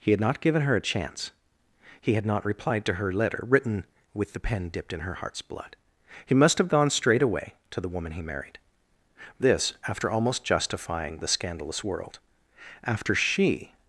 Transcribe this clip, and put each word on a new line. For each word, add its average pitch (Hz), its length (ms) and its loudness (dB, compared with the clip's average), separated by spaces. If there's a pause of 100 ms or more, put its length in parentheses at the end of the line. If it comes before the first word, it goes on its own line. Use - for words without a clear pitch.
He 110 100 4
had 101 80 6
not 110 220 0
given 156 220 2
her 139 120 2
a 95 60 2
chance; - 480 -6 (720)
he 113 140 2
had 107 100 -2
not 104 180 0
replied 104 420 -2
to 98 100 2
her 92 180 -2
letter 104 340 0
written 117 380 2 (300)
with 104 180 -2
the - 60 -8
pen 92 300 -2
dipped - 240 -8
in 82 80 -8
her 87 120 -6
heart's - 300 -8
blood; - 320 -12 (500)
he - 80 2
must 143 240 6
have 185 120 2
gone 147 200 4
straight 123 320 4
away 101 320 -2 (160)
to - 100 -8
the 87 140 -6
woman 82 200 -6
he 85 100 -8
married. 71 340 -10 (840)
This 127 340 4 (140)
after 110 220 -4
almost 113 340 0
justifying 82 760 -2
the 82 80 -6
scandalous 80 580 -4
world: 87 360 -6 (680)
after 110 280 0
She - 600 0 (140)